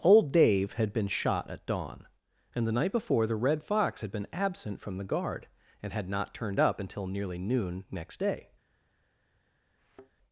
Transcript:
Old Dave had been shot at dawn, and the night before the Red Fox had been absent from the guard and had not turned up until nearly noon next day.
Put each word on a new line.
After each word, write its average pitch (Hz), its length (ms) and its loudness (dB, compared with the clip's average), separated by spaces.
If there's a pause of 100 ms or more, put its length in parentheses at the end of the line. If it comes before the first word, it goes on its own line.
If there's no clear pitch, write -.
Old 180 280 8
Dave 110 420 6
had 107 200 0
been 101 140 0
shot 98 440 -2
at - 160 -10
dawn, 92 400 -4 (480)
and 117 100 0
the 110 60 0
night 135 240 0
before 123 340 0
the 110 80 -2
Red 135 300 0
Fox 208 380 -2
had 101 120 -6
been 104 180 -4
absent 180 480 -6
from 95 200 -6
the 98 60 -6
guard 143 440 -4 (340)
and 101 80 -6
had 101 160 -4
not 98 280 -4
turned 107 260 -2
up 127 200 2
until 98 260 -6
nearly 95 320 -4
noon 95 520 -2
next 85 300 -10
day. 196 300 -4 (1800)